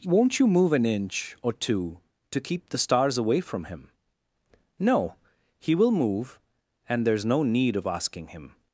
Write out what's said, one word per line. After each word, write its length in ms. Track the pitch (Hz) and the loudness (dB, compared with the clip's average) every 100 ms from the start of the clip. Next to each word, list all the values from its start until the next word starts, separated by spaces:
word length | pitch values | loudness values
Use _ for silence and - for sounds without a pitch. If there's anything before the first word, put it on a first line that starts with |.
Won't 340 | 185 185 247 - | 2 2 2 4
you 80 | 254 | 4
move 260 | 180 185 | 6 4
an 120 | 147 | 4
inch 500 | 117 104 95 - - - | 2 0 -2 -6 -10 -6
or 100 | 123 | -6
two 460 | - - 104 87 82 _ _ _ | -4 -2 -2 -2 -10 _ _ _
to 100 | 139 | -8
keep 280 | - 175 _ | -4 -8 _
the 100 | - | -6
stars 400 | - 127 139 123 | 0 2 2 0
away 240 | 110 143 | 0 0
from 240 | - 98 80 | -2 -10 -10
him? 240 | 82 65 _ _ _ _ _ _ _ _ _ | -14 -16 _ _ _ _ _ _ _ _ _
No, 380 | 202 226 87 - _ _ _ _ | 0 0 -2 -10 _ _ _ _
he 180 | - 165 | -2 2
will 160 | 233 | 2
move, 480 | 202 117 98 127 - _ _ _ _ - | 2 0 -2 -6 -16 _ _ _ _ -4
and 180 | 120 113 | 0 0
there's 200 | 107 110 | 0 0
no 180 | 135 | 0
need 320 | 139 120 127 101 | 0 0 0 -2
of 100 | 92 | -4
asking 420 | 85 - 87 71 | -6 -8 -10 -16
him. 280 | 85 71 _ _ | -18 -20 _ _